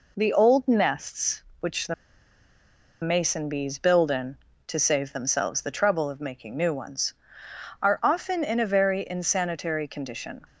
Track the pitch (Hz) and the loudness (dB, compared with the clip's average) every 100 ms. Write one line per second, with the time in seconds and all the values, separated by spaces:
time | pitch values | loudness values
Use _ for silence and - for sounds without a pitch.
0 | _ - 214 190 226 269 262 220 160 139 | _ -2 2 6 6 6 4 4 4 0
1 | - - - - - - 175 - - 165 | -8 -6 -6 -6 -12 -8 -6 -4 -6 -8
2 | _ _ _ _ _ _ _ _ _ _ | _ _ _ _ _ _ _ _ _ _
3 | 165 175 165 165 147 143 139 139 180 175 | 0 2 0 -2 -4 -4 -4 0 4 6
4 | 156 131 127 135 _ _ - 156 - 143 | 6 0 -2 -10 _ _ -8 -2 0 0
5 | 139 135 127 - 95 - 147 - 208 170 | 0 -4 -2 0 0 -4 -6 0 2 2
6 | 147 139 143 127 110 131 175 143 - 135 | -2 -4 -8 -8 -10 -2 -2 -2 -8 -6
7 | - - _ - - - - - 202 - | -6 -8 _ -20 -18 -16 -16 -2 0 2
8 | 247 349 - 359 294 233 214 196 196 190 | 2 0 -2 -2 0 0 2 4 2 0
9 | - 180 175 190 175 170 170 156 147 - | -4 -4 -2 0 -2 -4 -4 -4 -4 -6
10 | 131 117 - 98 - _ | -8 -8 -10 -14 -18 _